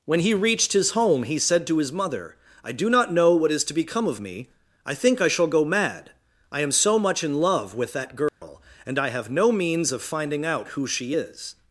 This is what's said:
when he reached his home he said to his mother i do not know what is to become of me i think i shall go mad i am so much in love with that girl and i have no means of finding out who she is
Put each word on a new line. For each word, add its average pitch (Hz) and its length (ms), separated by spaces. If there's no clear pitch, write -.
when 165 160
he 214 120
reached 220 400
his 190 180
home 190 320
he 143 140
said 170 300
to 160 100
his 143 140
mother 139 440
i 117 80
do 160 180
not 240 240
know 170 220
what 160 160
is 151 140
to - 80
become 165 340
of 110 140
me 101 300
i 139 100
think 247 260
i 175 60
shall 165 200
go 156 180
mad 156 460
i 143 80
am 143 100
so 214 280
much 190 220
in 147 200
love 131 340
with 117 160
that 131 240
girl 123 460
and 135 120
i 139 120
have 117 200
no 180 220
means 170 400
of 123 100
finding 151 440
out 147 240
who 139 180
she 127 280
is - 420